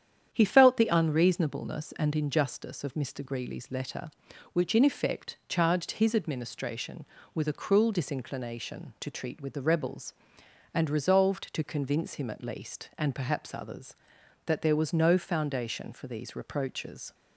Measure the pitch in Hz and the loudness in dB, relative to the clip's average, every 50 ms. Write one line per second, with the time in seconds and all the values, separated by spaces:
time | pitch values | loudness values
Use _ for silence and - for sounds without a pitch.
0 | _ _ _ _ _ _ _ - 220 - - 269 262 254 254 - 226 - 170 165 | _ _ _ _ _ _ _ 2 2 8 10 10 10 10 8 6 2 4 4 4
1 | 165 160 147 160 170 185 175 - 165 143 - - - - 127 123 151 - - - | 4 4 4 4 4 4 4 2 0 -2 -2 -4 -6 -4 -6 -6 -8 -10 -4 -2
2 | 151 151 147 151 147 143 - 156 139 127 - - - - - - - 139 - 156 | -2 0 0 0 -2 2 2 2 2 0 -4 -12 -12 -12 -10 -8 -8 -6 -4 -4
3 | 143 - - - 139 - 139 127 127 123 127 127 - - 131 131 131 - - 135 | -4 -4 -6 -10 -8 -6 -6 -6 -6 -6 -8 -10 -8 -6 -6 -6 -6 -6 -8 -10
4 | - - _ _ _ - - - - - _ 170 180 - - 226 269 285 - - | -10 -10 _ _ _ -20 -20 -20 -20 -4 _ 0 0 2 4 4 4 4 4 2
5 | - 131 - - - - - _ _ _ - 175 170 165 175 180 - - - - | -2 -2 -2 -4 -8 -16 -18 _ _ _ 0 2 4 4 2 0 -2 -8 0 0
6 | 220 220 226 214 151 - 139 123 120 - - - - 120 117 117 - - - - | 2 2 2 0 0 -2 -4 -4 -6 -10 -8 -8 -6 -6 -6 -6 -8 -10 -10 -14
7 | 139 _ - - - _ _ 165 151 151 147 - - - 196 208 220 233 202 180 | -14 _ -20 -20 -20 _ _ -2 -2 -2 -2 -4 0 4 4 4 4 4 0 -2
8 | 147 - 147 131 123 - 139 131 123 117 117 117 - - 113 107 - 120 - _ | -2 -2 -4 -6 -4 -6 -6 -6 -6 -6 -6 -8 -8 -10 -10 -10 -12 -14 -12 _
9 | - 143 - - - 123 - - 135 139 - 143 131 151 165 160 139 123 - 127 | -10 -8 -8 -6 -8 -8 -8 -8 -10 -8 -6 -2 2 2 2 2 0 -6 -6 -8
10 | - - _ _ _ _ _ - - - _ _ _ _ - 165 160 143 147 151 | -14 -16 _ _ _ _ _ -20 -20 -20 _ _ _ _ -2 0 0 2 0 0
11 | - - 190 196 190 190 196 - - - - - 147 - - 147 139 127 143 160 | 2 4 4 6 4 4 0 -2 -8 -6 -4 -4 -4 -2 -2 -4 -2 0 0 -2
12 | - - - - 135 113 - - - 120 110 - 113 - - - - - _ - | -2 -4 -6 -6 -6 -6 -6 -6 -6 -8 -8 -8 -10 -12 -14 -14 -16 -18 _ -2
13 | 156 143 131 - 127 127 156 - - - - - - 110 - - 131 - - _ | -2 -2 -2 -2 -2 -2 -2 -4 -4 -8 -10 -10 -8 -10 -12 -12 -14 -16 -20 _
14 | _ _ _ _ _ _ _ _ _ - 160 - - 156 151 151 156 - - 160 | _ _ _ _ _ _ _ _ _ -2 -2 0 2 2 2 2 2 0 2 4
15 | 160 165 180 185 - - 175 156 151 143 135 127 120 110 - - - - 127 - | 4 4 4 2 2 -2 -2 -2 -2 -2 -2 -4 -4 -6 -8 -8 -10 -12 -12 -12
16 | - 123 123 107 110 - - 123 120 - - 147 135 131 _ - - - 76 - | -10 -8 -8 -8 -8 -8 -10 -12 -12 -6 -4 -4 -4 -2 _ -8 -10 -10 -12 -12
17 | - - _ _ _ _ _ | -14 -16 _ _ _ _ _